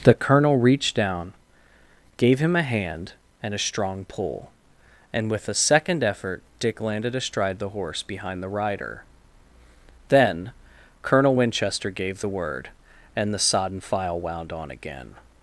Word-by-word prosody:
The 120 -3 +10
colonel 145 +2 +5
reached 130 +3 +4
down, 95 -5 -2 0.8
gave 130 +2 +5
him 160 +3 +2
a 170 - +4
hand 95 - -4 0.3
and 105 - -5
a 105 - -5
strong 95 -2 -2
pull, - - -7 0.6
and 110 -2 -1
with 110 -2 -4
a 105 - -3
second 155 - +4
effort 95 -3 -2 0.2
Dick 115 -1 -2
landed 110 +2 -3
astride 100 -7 -2
the 100 - -5
horse 100 0 -6
behind 95 -2 -9
the 95 - -8
rider. 105 -1 -5 1.1
Then 85 +3 +4 0.5
Colonel 135 -1 +5
Winchester 105 -5 0
gave 95 +1 -6
the 105 - -3
word 95 -3 -6 0.5
and 105 -1 -1
the 100 - -4
sodden 95 0 +2
file 90 -3 -3
wound 85 -1 -7
on 80 -4 -9
again. 65 - -13
105 Hz, 150 wpm, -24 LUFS, 95-120 Hz, 1.1 s, The